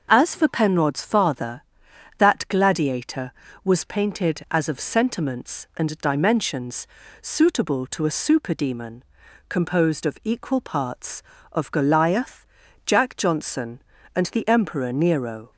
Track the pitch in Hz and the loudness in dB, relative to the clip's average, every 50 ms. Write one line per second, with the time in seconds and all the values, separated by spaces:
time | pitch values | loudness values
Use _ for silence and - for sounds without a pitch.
0 | _ - 214 240 311 - - - 320 - - - 226 196 185 175 156 147 139 - | _ 4 4 4 4 2 2 0 0 0 2 2 2 2 4 4 2 2 0 -4
1 | - - - 208 190 165 131 - 127 117 117 127 _ _ _ _ _ _ - - | -6 0 0 2 2 2 0 -2 -6 -8 -8 -12 _ _ _ _ _ _ -20 -20
2 | - - - _ 202 202 - - - _ - 190 196 196 185 180 151 139 131 123 | -20 -20 0 _ 4 4 4 2 -6 _ 0 2 4 4 2 2 0 -2 -2 -4
3 | 120 - - 139 127 127 _ _ - - - - _ 190 185 170 - _ - 208 | -6 -8 -10 -10 -10 -10 _ _ -20 -20 -20 -8 _ 0 0 0 0 _ -2 -2
4 | 202 208 180 - 190 165 156 - - _ - 160 147 - 139 - - - - 226 | -2 -2 -2 -2 -2 -2 -2 -4 -6 _ -2 -2 0 -2 -6 -6 -8 -2 0 0
5 | 247 247 - - 156 135 127 123 - - - - - _ _ - 160 151 156 _ | 0 2 -2 -2 -4 -4 -4 -6 -10 -14 -16 -16 -18 _ _ -2 -2 -2 -2 _
6 | - 147 139 143 160 208 240 220 - - - 131 123 123 - - - _ - - | -2 -2 0 2 2 2 2 2 0 -4 -6 -6 -8 -8 -10 -12 -16 _ -20 -20
7 | - - - - - - - - 311 349 - - 202 - 143 127 131 - - - | -20 -20 -20 -16 -14 -12 2 2 2 4 4 0 -2 0 -2 -4 -4 -6 -4 -2
8 | 156 151 - - - - 311 311 - - 160 - 147 135 123 117 117 113 113 123 | -2 -2 -2 -2 0 2 2 2 2 -2 -2 -2 -2 -2 -2 -4 -8 -10 -12 -14
9 | _ _ _ _ - - - - _ _ - 185 175 - 185 180 165 160 156 - | _ _ _ _ -20 -20 -20 -20 _ _ -2 -2 -2 0 2 2 2 2 0 0
10 | - 156 - - _ 220 240 - - - 262 262 - - - 147 131 123 127 _ | -2 -4 -4 -2 _ -4 -4 -4 -2 -2 -2 -2 -2 -2 -4 -4 -2 -4 -6 _
11 | - - - - _ - - - - - - 165 147 - - 156 139 143 160 156 | -12 -14 -14 -14 _ -20 -20 -20 -20 -6 -4 -4 -4 -2 -2 0 2 4 4 4
12 | 160 170 180 226 262 - - _ _ _ _ _ _ _ _ _ _ - 240 233 | 4 4 2 0 -2 -6 -12 _ _ _ _ _ _ _ _ _ _ 2 2 2
13 | 254 254 - - - 180 165 151 - - - 139 120 117 117 127 _ _ _ _ | 2 0 -4 -2 0 0 0 0 -4 -6 -6 -6 -6 -8 -10 -16 _ _ _ _
14 | _ - _ 175 180 - - 226 - - 226 233 202 - - 147 127 123 123 139 | _ -6 _ -2 -2 0 -2 -2 2 2 2 2 2 0 -2 -4 -2 -2 0 2
15 | 165 175 165 143 123 117 113 110 110 117 _ | 2 2 2 0 -2 -4 -8 -10 -14 -18 _